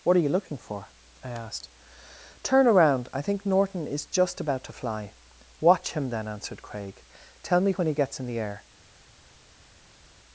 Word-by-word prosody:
"What 180 Hz, +1 st, +5 dB
are 170 Hz, -, +4 dB
you -, -, +2 dB
looking 180 Hz, -3 st, -1 dB
for?" 100 Hz, -4 st, -10 dB, 0.3 s
I 130 Hz, -, -9 dB
asked. 115 Hz, -2 st, -8 dB, 0.7 s
"Turn 265 Hz, 0 st, +5 dB
around. 155 Hz, -, +6 dB
I 135 Hz, -, -2 dB
think 200 Hz, +5 st, -3 dB
Norton 190 Hz, -3 st, +1 dB
is 145 Hz, 0 st, -5 dB
just 180 Hz, -1 st, +1 dB
about 135 Hz, -4 st, -2 dB
to -, -, -12 dB
fly." 110 Hz, -4 st, -6 dB, 0.5 s
"Watch 175 Hz, +3 st, +5 dB
him 145 Hz, -5 st, -2 dB
then," 110 Hz, -2 st, -4 dB
answered 105 Hz, -1 st, -8 dB
Craig. 100 Hz, -2 st, -11 dB, 0.4 s
"Tell 180 Hz, 0 st, +3 dB
me 195 Hz, 0 st, +3 dB
when 180 Hz, -3 st, -1 dB
he 155 Hz, -, +1 dB
gets 145 Hz, -2 st, -1 dB
in 130 Hz, -, -7 dB
the 120 Hz, -2 st, -4 dB
air." 105 Hz, -1 st, -6 dB
145 Hz, 175 wpm, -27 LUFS, 115-180 Hz, 0.7 s, around